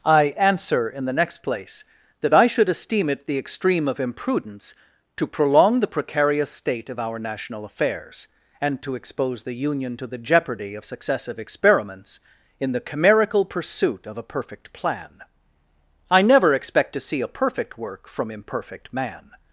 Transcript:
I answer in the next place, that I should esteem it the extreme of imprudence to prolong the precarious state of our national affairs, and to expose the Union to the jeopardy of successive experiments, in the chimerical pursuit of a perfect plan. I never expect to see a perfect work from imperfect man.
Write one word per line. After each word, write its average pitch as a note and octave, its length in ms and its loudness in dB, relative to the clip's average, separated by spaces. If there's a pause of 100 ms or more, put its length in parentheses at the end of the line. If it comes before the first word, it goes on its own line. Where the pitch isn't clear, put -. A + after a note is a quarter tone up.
I D3+ 320 4
answer F3 540 2
in C3 160 -8
the B2+ 80 -4
next E3 260 -2
place, G#2+ 440 -4 (380)
that D3 120 2
I G3+ 140 8
should G#3+ 220 2
esteem F3+ 400 0
it C#3 180 -6
the C#3+ 100 -2
extreme E3 500 0
of C3 120 -4
imprudence B2 760 -4 (440)
to D#3 100 -2
prolong D#3+ 520 4
the G#3+ 80 0
precarious D3 640 0
state A#2+ 400 -2
of A#2+ 100 -8
our A2+ 200 -6
national A2 460 -8
affairs, G#2 600 -4 (340)
and C#3+ 220 -4
to C3+ 120 -6
expose B2+ 480 -4
the B2+ 120 -10
Union C3 420 -4
to B2+ 100 -10
the B2 100 -12
jeopardy A#2 580 0
of G#2 100 -12
successive B2 540 -2
experiments, G#2 840 0 (400)
in C3+ 120 -2
the A#2+ 80 -2
chimerical G#3 640 2
pursuit D#3+ 640 -2
of G#2+ 100 -12
a A#2 60 -8
perfect - 500 -10
plan. G2+ 460 -6 (920)
I F#3 120 8
never G#3+ 300 6
expect - 400 0
to C#3 80 -4
see C#3+ 200 0
a A2+ 80 -4
perfect - 480 -4
work G#2 300 -12
from A2+ 240 -6
imperfect G#2+ 600 -10
man. B2 380 -8 (220)